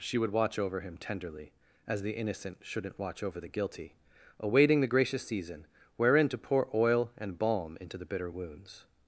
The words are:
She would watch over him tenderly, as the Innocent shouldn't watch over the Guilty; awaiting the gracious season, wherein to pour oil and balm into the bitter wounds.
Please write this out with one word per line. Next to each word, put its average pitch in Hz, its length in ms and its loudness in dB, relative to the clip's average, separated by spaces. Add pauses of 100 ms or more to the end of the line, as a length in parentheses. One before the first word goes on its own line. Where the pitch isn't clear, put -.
She - 160 -2
would 113 140 2
watch 110 260 2
over 95 240 -2
him 87 160 -10
tenderly, 82 560 -8 (340)
as 107 140 -2
the 104 120 -4
Innocent 104 480 -6
shouldn't - 360 -8
watch 92 240 -6
over 92 180 -4
the 82 80 -10
Guilty; 92 480 -6 (440)
awaiting 143 420 6
the 131 60 4
gracious 123 340 2
season, 87 480 -6 (300)
wherein 135 320 6
to 120 100 -4
pour - 340 0
oil 117 460 4
and 95 220 -8
balm 92 420 0
into 87 160 -10
the 90 80 -8
bitter 90 260 -4
wounds. 87 580 -12 (220)